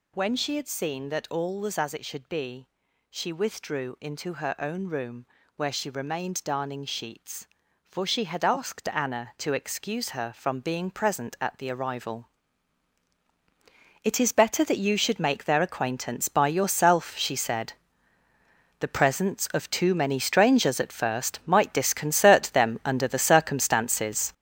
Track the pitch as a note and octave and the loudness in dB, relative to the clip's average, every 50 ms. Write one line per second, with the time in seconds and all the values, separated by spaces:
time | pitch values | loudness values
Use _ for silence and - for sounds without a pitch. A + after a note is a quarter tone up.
0 | _ _ _ F#3+ F#3+ G#3 B3 B3+ - - D4 D4 C#4+ - - - F#3 D#3 C#3 C3 | _ _ _ -2 0 0 0 0 -2 -2 -2 -4 -4 -6 -4 -2 -2 -2 -2 -4
1 | C3+ C#3+ D3+ D#3 - - - E3 E3+ F3+ F#3+ G3+ G3+ G#3+ F#3+ E3+ D3+ D3 D#3 - | -6 -4 -4 -4 -4 -4 -2 -2 -2 -2 -4 -4 -6 -4 -2 -2 -2 -2 -4 -10
2 | - - - C#3+ C3 _ F3 D#3+ C3+ B2+ B2 C3 C3 _ _ _ _ _ _ _ | -10 -10 -10 -10 -10 _ -6 -4 -4 -6 -10 -14 -16 _ _ _ _ _ _ _
3 | _ _ - - - F3+ E3 D#3+ G#3 A3 - - - - D3+ C3+ C3 B2+ - _ | _ _ -12 -8 -8 -8 -4 -2 -2 -4 -4 -8 -8 -6 -4 -4 -4 -6 -8 _
4 | - D3+ D3 C#3+ - F3+ E3 C#3+ D3+ C#3 - - D3 D3 E3 F#3 G3 F#3 D#3+ C#3 | -10 -10 -10 -8 -8 -8 -6 -4 -4 -4 -4 -4 -6 -6 -4 -6 -6 -4 -4 -4
5 | B2+ A#2+ A#2+ A#2+ B2 _ _ _ _ _ _ - D3+ C#3+ C3+ - - D3 B2+ C#3 | -4 -6 -8 -14 -16 _ _ _ _ _ _ -4 -4 -4 -2 -4 -6 -6 -6 -6
6 | C3+ D3 D#3+ E3+ F3+ F#3 F#3 - _ D#3 C#3+ C#3 C#3+ C#3 C#3 C#3 C#3 - - - | -4 -4 -4 -4 -4 -6 -6 -6 _ -2 -2 -2 -2 -4 -8 -10 -8 -8 -8 -8
7 | - A2+ - - _ - - - - _ _ _ _ _ _ _ _ _ - F3+ | -8 -10 -12 -16 _ -14 -14 -14 -14 _ _ _ _ _ _ _ _ _ -6 -4
8 | G3 F#3 - B3 A3 D#3 E3+ F3 - F#3 A#3+ C#4 B3 - - - _ - - D#3 | -2 -2 0 -2 -2 -2 -2 0 2 2 2 2 -2 -8 -12 -8 _ -4 -2 -2
9 | C#3+ C3+ B2 A#2+ A#2+ B2 - - - D3 C#3 C3 _ - - - - G3 G#3+ A#3+ | -2 -2 -4 -6 -8 -10 -14 -6 -4 -2 -2 -2 _ -6 -10 -10 -6 -6 -6 -6
10 | A#3 - - C3+ A#2 A#2 A#2 - - C#3 C3 C3 B2 E3 E3 E3+ F3+ F#3 _ - | -6 -6 -6 -6 -6 -6 -8 -4 -2 -2 -2 -2 -4 -4 -4 -2 -4 -6 _ 0
11 | G#3+ G#3+ F#3+ - A#2+ A#2+ - _ C3 B2 - - C3+ B2+ B2+ B2+ C3+ C3 B2+ B2 | 0 0 0 0 -6 -10 -6 _ -4 -4 -4 -6 -8 -8 -6 -4 -4 -4 -4 -6
12 | - A#2 A2+ A#2 A#2 _ _ _ _ _ _ _ _ _ _ _ _ _ _ _ | -6 -8 -8 -8 -12 _ _ _ _ _ _ _ _ _ _ _ _ _ _ _
13 | _ _ _ _ _ _ _ _ _ _ _ _ _ - _ _ _ _ _ _ | _ _ _ _ _ _ _ _ _ _ _ _ _ -20 _ _ _ _ _ _
14 | _ A3 - - B3 A3 - - A3 A3+ - - D#4 - - F#3 G3 G3+ G#3 G3 | _ -2 0 2 0 2 6 4 4 4 4 0 0 0 0 0 2 0 2 2
15 | - - A3 - E3 C#3+ C#3 - - - D3+ D3+ F3+ F3+ - - C#3 B2+ B2+ B2+ | 2 0 0 0 0 0 0 -2 0 2 4 4 2 0 0 -4 -2 -2 -2 -4
16 | - - A#2+ - - - _ D3+ C#3+ C#3+ D#3+ F3+ G3 F#3 - - E3+ F3 F3 E3 | -6 -8 -6 -6 -6 0 _ 2 2 4 2 0 0 0 2 6 6 6 6 6
17 | - - - - - - C#3 - - - A#2+ A2+ A2+ - - _ _ _ _ _ | 2 -6 -6 -6 -4 -4 -4 -4 -2 -2 -2 -4 -4 -8 -12 _ _ _ _ _
18 | _ _ _ _ _ _ _ _ _ _ _ _ _ _ _ _ - C#3 - - | _ _ _ _ _ _ _ _ _ _ _ _ _ _ _ _ -8 -6 2 4
19 | D3 C3+ C3+ - F#3 G3 E3 - - - - D#3 - - - - F3+ F3+ F#3+ E3+ | 4 4 4 2 -2 -2 -2 -4 -6 -4 -4 -6 -4 -4 -2 0 2 2 2 2
20 | C#3+ C#3+ C3+ C3 - - - F#3 G3+ B3 C4+ A#3+ - C#3+ B2+ - B2+ - - - | 0 0 -2 -2 -2 2 4 6 6 8 6 6 6 4 0 0 -4 -6 -4 -4
21 | A#2+ A2+ A2 A#2+ - - - - _ - F3+ G#3 - - - C#3 B2+ - - - | -2 -2 -2 -2 -4 -6 -8 -8 _ 4 4 4 4 4 0 0 0 0 -2 -2
22 | - D3+ D3+ - - G3+ G3 - - - - C3+ A#2 A2+ A2+ - _ C#3+ C3 B2+ | -2 -2 0 8 10 10 10 10 6 2 2 2 2 2 0 -4 _ -2 0 0
23 | C3+ B2 - B2+ - - E3 D#3+ - - C#3+ C3+ - - B2+ A#2 A2+ A#2+ - - | 0 0 0 0 6 6 6 6 6 4 -2 -2 2 2 2 2 2 0 -2 -2
24 | A2 G#2+ G#2+ - - - - _ | -2 -4 -2 -4 -4 -4 -6 _